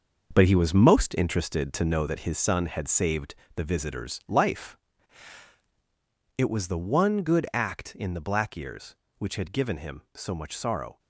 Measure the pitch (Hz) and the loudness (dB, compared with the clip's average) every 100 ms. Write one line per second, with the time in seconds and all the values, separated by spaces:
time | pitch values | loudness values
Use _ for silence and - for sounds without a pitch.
0 | _ _ _ - 92 92 85 95 131 208 | _ _ _ 6 8 6 6 8 8 8
1 | - - 85 85 - 80 69 - 85 80 | 4 0 0 0 -2 -2 -4 -2 0 2
2 | 76 73 - 76 - 90 85 - 76 - | 0 -2 -4 -2 0 0 0 -4 -4 0
3 | 87 78 71 - _ - 78 85 73 64 | 0 -2 -6 -16 _ -8 -2 -2 -2 -8
4 | 60 - - 107 196 - - - _ _ | -10 -12 -2 0 0 -2 -12 -20 _ _
5 | _ - - - - _ _ _ _ _ | _ -20 -20 -20 -20 _ _ _ _ _
6 | _ _ _ - 131 110 90 87 90 143 | _ _ _ -2 0 0 -2 -4 0 2
7 | 202 208 160 165 - 120 104 - - - | 2 0 2 0 0 -4 -4 -6 -16 -6
8 | 98 87 78 101 107 85 67 52 - _ | -4 -4 -2 -2 -2 -6 -10 -12 -18 _
9 | _ _ 101 - 90 123 123 80 76 69 | _ _ -6 -4 -4 -2 -2 -4 -8 -12
10 | _ - - 85 76 - 123 95 60 - | _ -12 -8 -6 -8 -6 -4 -4 -6 -14